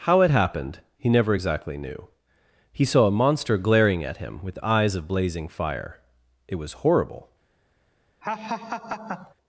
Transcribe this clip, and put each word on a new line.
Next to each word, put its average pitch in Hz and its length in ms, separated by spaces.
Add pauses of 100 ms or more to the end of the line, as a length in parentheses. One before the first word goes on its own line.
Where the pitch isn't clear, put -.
How 185 160
it 175 100
happened, 85 480 (180)
he 120 120
never 113 260
exactly 82 460
knew. 69 300 (640)
He - 140
saw 127 220
a 98 100
Monster 127 400
glaring 101 480
at 65 140
him 55 240
with 95 220
eyes 107 320
of 80 120
blazing 87 400
fire. 69 520 (480)
It 95 80
was 78 180
horrible! - 560 (2250)